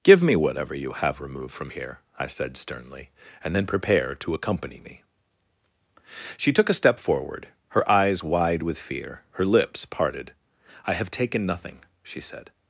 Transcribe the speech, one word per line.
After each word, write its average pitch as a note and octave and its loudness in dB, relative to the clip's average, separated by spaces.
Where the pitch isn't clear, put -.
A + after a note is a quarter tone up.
"Give F#3 10
me D3+ 4
whatever D2 0
you C#2 -8
have D2 -2
removed C2+ -10
from C#2 -12
here," C2 -12
I C#2 -8
said B1+ -8
sternly, C2 -10
"and E2 -4
then G2 0
prepare E2+ 2
to - -4
accompany D#2 -4
me." - -20
She - 2
took G#3+ 4
a G3 4
step - 4
forward, C#2+ -4
her - 2
eyes G2 4
wide E2+ 0
with E2 -4
fear, C2 -12
her F#2+ -2
lips G2 2
parted. C2+ -4
"I F#2 -2
have E2+ -4
taken A#2+ -2
nothing," E2+ -6
she - -14
said. - -10